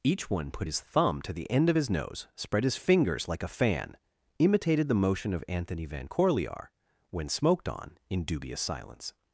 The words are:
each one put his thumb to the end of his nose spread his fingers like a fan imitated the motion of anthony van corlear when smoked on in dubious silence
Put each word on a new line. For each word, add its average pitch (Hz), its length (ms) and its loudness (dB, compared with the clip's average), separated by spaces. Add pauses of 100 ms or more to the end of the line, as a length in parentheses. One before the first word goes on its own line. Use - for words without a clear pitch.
each 165 260 2
one 78 220 -2
put - 180 -6
his 78 140 -4
thumb 113 440 0
to 82 100 -8
the 82 160 -8
end 151 200 4
of 160 60 2
his 151 160 2
nose - 460 -2
spread 107 300 0
his 131 120 0
fingers 123 500 2
like 85 160 -4
a 85 40 -4
fan 73 500 -2 (420)
imitated 160 500 4
the 123 60 4
motion 95 380 2
of 85 160 -4
anthony 87 360 -4
van 71 220 -8
corlear 98 640 0 (400)
when 78 180 -4
smoked 175 380 0
on - 300 -10 (120)
in 92 160 -2
dubious 67 360 -6
silence 60 520 -10 (200)